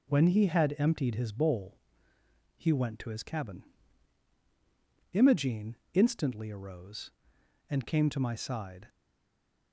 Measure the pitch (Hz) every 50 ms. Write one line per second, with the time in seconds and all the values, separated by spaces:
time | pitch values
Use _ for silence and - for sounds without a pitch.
0 | _ - 143 143 160 180 180 208 208 175 156 175 156 139 143 - 147 156 160 -
1 | 139 123 110 110 123 110 104 110 151 160 127 104 95 90 - _ _ _ _ _
2 | _ _ _ _ _ _ _ _ _ _ _ _ - 165 156 131 127 113 110 -
3 | - 120 110 110 - - - 160 135 104 92 92 - - _ _ _ _ _ _
4 | _ _ _ _ _ _ _ _ _ _ _ _ _ _ _ _ _ _ _ _
5 | _ _ - 190 247 277 247 165 - 131 113 107 104 110 113 _ _ _ _ 180
6 | 226 240 - - - 131 110 107 110 107 104 98 98 98 92 87 90 98 107 -
7 | - - _ _ _ _ _ _ _ _ _ _ _ _ 147 135 - - - 151
8 | 151 151 - 143 131 120 117 - - - 127 113 101 92 92 92 98 - _ _
9 | _ _ _ _ _ _ _ _ _ _ _ _ _ _